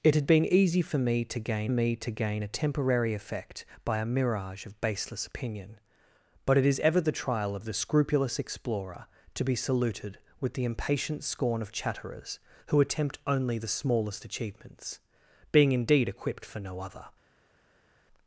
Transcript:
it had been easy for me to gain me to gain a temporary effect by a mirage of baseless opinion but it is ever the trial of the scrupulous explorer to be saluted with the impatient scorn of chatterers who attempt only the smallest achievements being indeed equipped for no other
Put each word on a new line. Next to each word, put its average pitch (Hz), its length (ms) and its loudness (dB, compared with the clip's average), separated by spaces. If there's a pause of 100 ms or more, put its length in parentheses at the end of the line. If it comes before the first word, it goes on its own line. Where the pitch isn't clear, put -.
it 151 120 6
had 147 100 2
been 160 260 6
easy 180 300 4
for - 160 -2
me 120 280 2
to - 140 -6
gain 110 320 -2
me 117 280 2
to - 140 -6
gain 107 320 -2
a 104 60 -4
temporary 127 640 0
effect - 540 -8 (180)
by 113 140 0
a 110 80 -2
mirage 113 580 -2
of 104 160 -14
baseless 110 460 -4
opinion 107 520 -8 (680)
but 135 100 6
it 131 80 6
is 135 160 4
ever 160 220 4
the 151 100 2
trial 104 420 -2
of 101 120 -6
the 107 80 -4
scrupulous 147 640 2
explorer 101 680 -6 (280)
to 123 100 -2
be 123 100 2
saluted 120 640 -2 (220)
with 127 140 -2
the 127 100 -2
impatient 135 600 -2
scorn 117 360 -2
of 104 120 -8
chatterers - 680 -8 (280)
who 147 120 4
attempt 143 460 0
only 131 320 0
the 110 100 -6
smallest 113 560 0
achievements - 760 -10 (520)
being 143 200 8
indeed 123 360 4
equipped - 380 -6
for - 140 -10
no 92 200 -8
other - 300 -12 (1160)